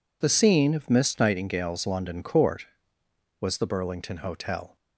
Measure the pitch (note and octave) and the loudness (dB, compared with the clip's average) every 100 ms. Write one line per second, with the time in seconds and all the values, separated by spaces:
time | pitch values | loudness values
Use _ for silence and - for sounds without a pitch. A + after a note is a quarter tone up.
0 | _ _ D3+ - A3 E3+ C#3+ D#3 - A#2+ | _ _ 0 4 6 6 4 0 2 2
1 | C3 - A2 F#2 F#2+ F2+ F2 E2+ - F#2 | 2 2 2 2 -2 -4 -4 -4 -4 -4
2 | F2+ F2 - E3 B2+ E2+ - _ _ _ | -4 -8 0 2 2 -2 -14 _ _ _
3 | _ _ _ _ G2 - G2+ G2 F#2 F2+ | _ _ _ _ -6 -4 -4 -4 -4 -8
4 | - E2+ F#2+ E2 - F2 F2 _ _ | -10 -10 -10 -10 -8 -8 -10 _ _